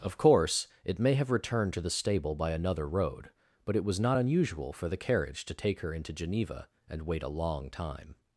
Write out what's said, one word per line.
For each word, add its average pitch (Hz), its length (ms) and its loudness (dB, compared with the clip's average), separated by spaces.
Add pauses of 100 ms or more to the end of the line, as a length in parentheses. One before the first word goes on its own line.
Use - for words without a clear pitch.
Of 98 160 -4
course, 104 500 6 (160)
it 90 140 -2
may 127 160 4
have 135 160 2
returned 113 440 0
to 90 80 -2
the 82 100 -2
stable 87 420 0
by 82 180 0
another 80 360 0
road. 80 420 -2 (360)
But 123 100 0
it 95 100 2
was 98 140 0
not 120 180 2
unusual 123 580 2
for 85 160 -6
the 87 80 0
carriage 76 500 -2
to 95 80 -8
take 98 260 -2
her 82 120 -4
into 82 220 -6
Geneva 85 540 -4 (200)
and 80 140 -6
wait 80 220 -2
a 67 40 -4
long 73 420 -2
time. 73 440 -8 (240)